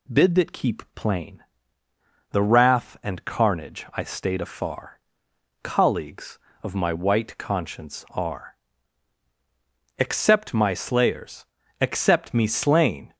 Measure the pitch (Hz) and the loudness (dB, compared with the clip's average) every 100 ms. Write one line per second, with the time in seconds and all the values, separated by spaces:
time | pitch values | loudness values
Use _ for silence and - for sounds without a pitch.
0 | - 123 185 175 170 - 127 110 - - | 2 4 6 4 0 -2 -2 -2 -12 -6
1 | 110 92 80 95 _ _ _ _ _ _ | -2 -2 -4 -16 _ _ _ _ _ _
2 | _ _ _ 101 104 117 127 123 - - | _ _ _ -2 4 6 6 2 -2 -10
3 | 107 92 - - 110 85 76 85 - - | -8 -8 -10 0 2 2 -6 -14 -10 -10
4 | 87 - 95 92 87 - 87 71 - - | -8 -6 -4 -4 -6 -6 -8 -8 -14 -20
5 | _ _ _ _ _ _ - - 175 92 | _ _ _ _ _ _ -4 2 2 0
6 | 73 - - - _ _ 104 95 87 85 | -6 -14 -18 -20 _ _ -6 -2 -2 0
7 | 95 107 113 - - 95 85 - 78 - | 2 0 -2 -14 -4 -4 -4 -12 -14 -14
8 | - - 85 71 - _ _ _ _ _ | -8 -4 -4 -6 -14 _ _ _ _ _
9 | _ _ _ _ _ _ _ _ _ - | _ _ _ _ _ _ _ _ _ -4
10 | 131 - - 214 - 113 104 92 - 123 | -2 2 4 4 2 0 0 0 -2 2
11 | 120 76 - - - _ _ _ 123 - | 2 0 -12 -18 -20 _ _ _ -2 0
12 | - 175 - 120 107 - - 160 143 73 | 2 2 2 0 0 0 2 4 2 -2
13 | - | -14